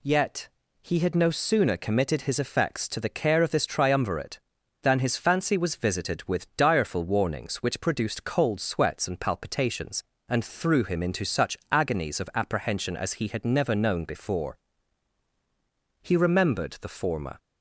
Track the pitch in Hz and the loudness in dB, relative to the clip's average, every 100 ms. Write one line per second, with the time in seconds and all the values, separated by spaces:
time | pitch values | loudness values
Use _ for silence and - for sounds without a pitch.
0 | 139 147 135 - - _ _ _ - 175 | 2 0 0 -4 -14 _ _ _ -2 0
1 | 175 170 170 160 - 220 156 90 - 110 | 2 4 2 2 0 4 4 2 0 0
2 | 139 151 - 135 135 - 104 - - - | 2 0 -2 -2 -2 0 0 -2 -8 -4
3 | 107 - 151 160 165 156 - - 135 139 | -6 -2 2 2 2 0 0 2 2 4
4 | 117 80 67 - _ _ _ _ 139 131 | 0 -2 -6 -14 _ _ _ _ 2 2
5 | 127 - 175 185 - 196 170 - 110 90 | 2 0 2 2 2 0 0 0 0 0
6 | 85 - - 90 - - 147 160 110 90 | -4 -6 -2 -2 -2 2 4 4 2 -2
7 | 85 101 90 69 57 - 123 - - 147 | 0 2 2 -2 -8 -4 -4 0 -2 0
8 | 110 - - - 139 98 - - 110 76 | -2 -4 -4 2 2 0 -6 0 0 0
9 | - 90 - 87 - - 127 - - - | -6 -4 -4 -4 -4 -2 -2 -2 -8 -10
10 | _ _ - 120 - - 165 156 104 85 | _ _ -2 -2 -2 -4 2 2 2 0
11 | 87 - 98 - 113 - _ 147 151 107 | -2 -2 -2 0 0 -2 _ 0 2 -2
12 | 78 - 92 - - 107 - 101 - 87 | -2 -6 -4 -4 -2 -2 -2 -4 -4 -4
13 | 95 - 110 113 117 135 131 104 110 87 | -6 -4 -6 -2 0 0 2 2 2 0
14 | 78 - - 92 71 - _ _ _ _ | -4 -8 -4 -4 -4 -8 _ _ _ _
15 | _ _ _ _ _ _ _ _ _ _ | _ _ _ _ _ _ _ _ _ _
16 | - 175 170 185 180 95 73 - - - | 0 2 4 4 2 0 -4 -8 -14 -4
17 | 95 78 69 - _ _ | -4 -2 -6 -12 _ _